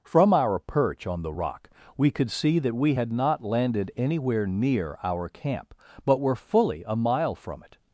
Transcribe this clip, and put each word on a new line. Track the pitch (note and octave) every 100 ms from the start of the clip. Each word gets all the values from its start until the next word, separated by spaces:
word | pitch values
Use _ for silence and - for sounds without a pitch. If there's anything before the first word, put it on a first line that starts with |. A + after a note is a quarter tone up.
From | - E3 G3+
our | F3 A#2+ F#2+
perch | - D3 A#2 C#2+ G2
on | F2
the | D#2+
rock | D#2 D#2+ - - - - -
we | C#3+
could | - B2
see | - D3+ E3
that | C3 A#2
we | D3+
had | C3 A#2
not | A#2 C#3 D3+
landed | G#2+ A#2 B2+ G#2+ G2 -
anywhere | C3 E3 B2+ A2+ G2+
near | F#2+ C3 A#2+ D#2+ -
our | F2+ F2 E2+
camp, | - C#3+ C3+ - - - - -
but | C3+
were | C#3 E3
fully | - G#3+ G3 D#2+ F2
a | A2+
mile | A#2 C3 D#3 F#2
from | - D2+
it. | - - _